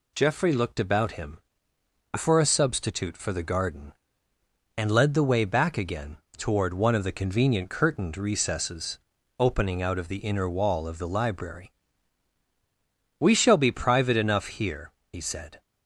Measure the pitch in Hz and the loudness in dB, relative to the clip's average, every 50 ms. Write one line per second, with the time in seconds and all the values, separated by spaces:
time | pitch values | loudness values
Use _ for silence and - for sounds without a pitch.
0 | _ _ _ - 135 151 147 - - 180 147 120 120 - - - 107 95 101 104 | _ _ _ 2 2 2 2 2 0 2 2 2 0 0 0 -4 0 2 2 2
1 | 113 104 - - 80 76 78 - _ _ _ _ _ _ _ _ _ _ _ _ | 2 0 -4 -10 -12 -12 -14 -18 _ _ _ _ _ _ _ _ _ _ _ _
2 | _ _ - 123 - 165 160 160 156 - - - 147 131 - - - 110 - - | _ _ -8 -4 2 4 4 4 4 4 4 2 2 0 0 -4 -6 -6 -4 -4
3 | 98 87 - - - 110 95 87 82 - 90 92 95 90 76 78 73 73 - _ | -6 -6 -6 -6 -6 -4 -4 -4 -4 -2 -2 -2 -2 -2 -4 -8 -16 -16 -18 _
4 | _ _ _ _ _ _ _ _ _ _ _ _ _ _ _ - 110 107 107 117 | _ _ _ _ _ _ _ _ _ _ _ _ _ _ _ -4 -2 2 4 4
5 | 135 147 139 160 151 131 123 113 110 92 107 123 151 170 - 120 98 87 87 76 | 4 4 2 2 2 2 2 2 2 2 0 0 0 0 -2 -4 -4 -4 -6 -8
6 | 73 73 78 - _ _ - - - 117 104 101 95 90 87 92 104 117 117 107 | -8 -12 -14 -16 _ _ -16 -6 -2 0 0 2 0 0 0 0 2 2 2 2
7 | 92 92 - - 98 95 92 113 131 139 120 95 90 - - - 156 160 151 - | 0 -4 -4 -4 -4 -2 2 2 2 4 2 0 -2 -6 -2 0 0 0 0 -2
8 | 98 85 78 95 101 104 104 - - - 82 78 - - 90 80 - - - _ | -6 -6 -6 -4 -4 -4 -2 -2 -2 -2 -2 -4 -6 -8 -8 -10 -10 -10 -12 _
9 | _ _ _ _ _ _ _ - 120 127 - - 104 95 90 90 92 92 92 92 | _ _ _ _ _ _ _ 2 2 2 2 2 0 0 -2 -2 -2 -2 -2 -2
10 | 87 85 98 98 104 107 101 101 92 90 87 90 104 104 92 80 80 82 85 80 | -4 -6 -8 -6 -4 -2 -2 0 -2 -2 0 0 0 0 0 0 -4 -6 -6 -6
11 | 87 85 92 104 120 117 98 - 90 80 73 85 95 - _ _ _ _ _ _ | -6 -4 -2 -2 -2 -2 -4 -6 -10 -12 -12 -14 -18 -20 _ _ _ _ _ _
12 | _ _ _ _ _ _ _ _ _ _ _ _ _ _ _ _ _ _ _ _ | _ _ _ _ _ _ _ _ _ _ _ _ _ _ _ _ _ _ _ _
13 | _ _ _ _ 143 196 226 - - 254 214 160 139 123 - - - 123 123 131 | _ _ _ _ 4 4 4 6 6 6 6 6 6 2 0 2 2 2 4 4
14 | 131 123 120 113 107 107 104 101 - - - - 113 92 76 73 73 - _ _ | 4 4 2 2 2 2 0 0 -2 -6 -6 -4 -4 -4 -4 -8 -12 -18 _ _
15 | _ _ - 90 - - - 85 76 76 - - _ _ _ _ _ | _ _ -14 -10 -8 -8 -8 -8 -12 -14 -18 -20 _ _ _ _ _